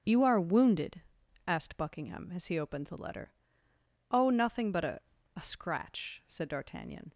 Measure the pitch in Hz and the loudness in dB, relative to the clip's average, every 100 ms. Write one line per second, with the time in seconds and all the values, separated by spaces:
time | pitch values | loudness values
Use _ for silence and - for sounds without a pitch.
0 | - 240 262 226 170 214 254 175 - - | 4 6 6 4 4 6 6 4 0 -8
1 | - _ _ _ - 165 - - 151 - | -20 _ _ _ -2 -2 -2 -6 -6 -6
2 | 151 - 175 175 - 165 151 143 143 - | -10 -10 -10 -10 -4 -4 -4 -6 -8 -10
3 | - - - _ _ _ _ _ _ _ | -10 -10 -14 _ _ _ _ _ _ _
4 | _ 247 262 240 233 - 220 180 151 - | _ 4 4 4 2 0 0 0 -2 -6
5 | _ _ _ - - - - 151 - - | _ _ _ -10 -10 -8 -4 -4 -6 -10
6 | - - - - 156 143 - - 117 143 | -10 -12 -14 -8 -6 -6 -8 -14 -12 -14
7 | 160 | -16